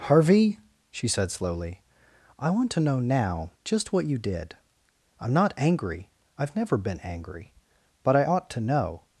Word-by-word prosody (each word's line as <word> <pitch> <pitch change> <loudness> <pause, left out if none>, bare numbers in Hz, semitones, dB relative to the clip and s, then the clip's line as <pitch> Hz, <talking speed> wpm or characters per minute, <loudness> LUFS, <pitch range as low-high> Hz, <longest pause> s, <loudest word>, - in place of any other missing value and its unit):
"Harvey," 190 +8 +6 0.3
she 75 +11 -4
said 100 -5 +1
slowly, 85 0 -5 0.6
"I 160 - 0
want 240 +7 +1
to - - -1
know 145 -4 +2
now 110 -11 -1
just 220 -1 -1
what 180 -4 +2
you 140 -3 -1
did. 100 -7 -6 0.6
I'm 115 - -4
not 195 +7 +4
angry. 110 - -1 0.3
I've 145 0 -4
never 225 -5 0
been 95 -4 -5
angry. 85 0 -12 0.5
But 130 - +4
I 140 0 +6
ought 180 +2 0
to - - -5
know." 110 - -1
130 Hz, 165 wpm, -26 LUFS, -, 0.6 s, Harvey